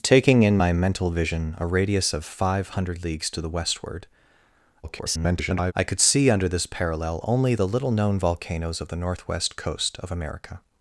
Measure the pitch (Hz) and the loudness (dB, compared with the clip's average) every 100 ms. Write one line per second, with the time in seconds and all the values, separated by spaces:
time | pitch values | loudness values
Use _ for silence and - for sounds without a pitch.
0 | - 131 135 127 107 101 87 85 92 92 | 8 6 8 8 8 6 4 4 2 2
1 | 90 85 82 82 80 87 85 92 98 98 | 0 0 0 -2 -4 -4 0 2 2 2
2 | - 76 - - 95 95 92 - 90 87 | 0 -4 -8 -2 0 0 -4 -4 -4 -4
3 | 87 78 - - 80 85 82 - - - | -6 -4 -6 -6 -6 -4 -4 -6 -8 -12
4 | - _ _ _ _ _ _ _ 73 - | -14 _ _ _ _ _ _ _ -16 -10
5 | - 78 85 87 - 95 90 92 92 95 | -6 -2 0 0 0 -2 0 -2 -2 2
6 | - 143 135 104 92 85 - - 87 80 | 2 4 4 4 0 -2 -4 -4 -2 -2
7 | 82 82 - 123 131 113 95 120 135 107 | -4 -4 -2 0 2 2 0 0 0 0
8 | 104 98 90 87 - 82 82 82 80 85 | 2 2 0 0 -4 -4 -4 -6 -8 -4
9 | 87 90 - 82 - - - - - - | -4 -6 -6 -4 -4 -6 -6 -4 -6 -6
10 | - 85 76 - - - _ _ | -8 -6 -6 -10 -14 -18 _ _